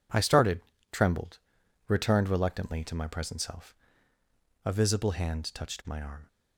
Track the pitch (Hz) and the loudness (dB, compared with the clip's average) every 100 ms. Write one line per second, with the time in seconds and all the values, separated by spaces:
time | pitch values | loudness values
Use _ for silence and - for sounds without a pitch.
0 | _ 110 - 151 110 87 _ _ _ - | _ 0 4 6 6 0 _ _ _ 2
1 | 98 82 82 - _ _ _ _ - 101 | 2 2 -6 -16 _ _ _ _ -2 0
2 | - 107 98 92 92 - 95 80 78 85 | 4 4 4 0 0 -2 -6 -6 -4 -6
3 | 78 - 80 82 - 82 - _ _ _ | -6 -6 -8 -8 -8 -10 -18 _ _ _
4 | _ _ _ _ _ _ 104 98 107 104 | _ _ _ _ _ _ -4 2 2 2
5 | 107 95 82 80 78 - 78 - - 78 | 0 -2 -2 -2 -6 -10 -10 -10 -8 -8
6 | 73 71 76 _ _ | -10 -14 -18 _ _